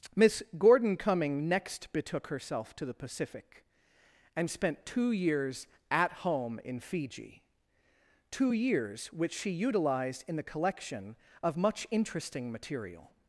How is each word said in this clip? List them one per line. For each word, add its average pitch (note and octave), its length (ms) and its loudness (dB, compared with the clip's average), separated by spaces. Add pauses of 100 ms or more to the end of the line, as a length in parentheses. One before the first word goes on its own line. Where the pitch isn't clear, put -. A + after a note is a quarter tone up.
(140)
Miss - 280 6 (140)
Gordon A3 400 8
Cumming D3+ 500 2
next - 460 -2
betook D3+ 340 -4
herself B2+ 480 -6
to D#3 100 -6
the B2 80 -4
Pacific, - 720 -10 (680)
and E3 140 0
spent - 360 -2
two B3 260 0
years D3+ 560 0 (220)
"at E3+ 220 2
Home B2 520 -2
in B2 160 -6
Fiji;" A#2 640 -8 (880)
two C4 220 2
years E3+ 600 0
which E3 220 -2
she - 160 -4
utilized D#3+ 800 0
in D#3+ 80 -4
the D3+ 80 -4
collection B2+ 720 -4 (260)
of D#3+ 140 0
much G3+ 340 0
interesting D#3 640 -2
material. G2 600 -8 (160)